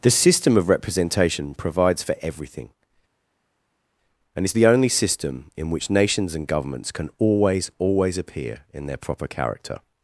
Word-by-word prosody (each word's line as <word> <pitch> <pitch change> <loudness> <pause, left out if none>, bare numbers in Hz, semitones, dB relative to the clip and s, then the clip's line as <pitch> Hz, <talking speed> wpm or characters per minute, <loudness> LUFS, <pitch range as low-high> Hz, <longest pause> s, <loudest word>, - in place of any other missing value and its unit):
The 125 - +5
system 155 -1 +6
of 90 -4 +2
representation 90 -8 0
provides 90 +4 0
for - - -3
everything, - - -10 1.7
and 90 - -2
is 95 - -1
the 115 0 +6
only 125 +3 +6
system 70 - -1
in 80 +1 -7
which 80 - -4
nations 100 -3 +1
and 75 -2 -8
governments 70 -4 -4
can 75 - -9
always 105 -4 +2
always 95 0 0
appear 90 - -9
in 70 0 -11
their 70 -2 -7
proper - - -8
character. - - -7
95 Hz, 150 wpm, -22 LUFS, 80-105 Hz, 1.7 s, system